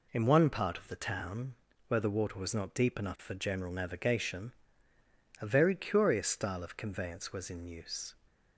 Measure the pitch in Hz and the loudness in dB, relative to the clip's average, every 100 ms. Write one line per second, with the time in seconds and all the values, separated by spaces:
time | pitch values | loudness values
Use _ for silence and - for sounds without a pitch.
0 | _ 123 113 156 156 - 95 - - - | _ 0 6 8 6 4 -2 -2 -10 -8
1 | - 92 90 107 131 120 _ _ _ 117 | -4 -4 -4 -6 -8 -10 _ _ _ 2
2 | 104 104 104 98 92 110 95 - 123 - | 2 2 0 -2 -2 -2 -2 2 2 2
3 | 98 87 - 95 101 95 90 90 90 90 | -4 -6 -10 -4 -2 -2 -2 -4 -4 -2
4 | 120 117 - 90 113 - _ _ _ _ | 0 0 -2 -6 -10 -14 _ _ _ _
5 | _ _ _ - 104 135 170 185 - 208 | _ _ _ -12 2 4 4 2 0 2
6 | 202 110 - - 104 92 87 - 110 95 | 4 2 0 -2 -2 -4 -8 -8 -6 -4
7 | 90 85 - 98 87 87 87 82 - - | -6 -6 -8 -8 -8 -10 -10 -12 -10 -10
8 | - - _ _ _ | -10 -16 _ _ _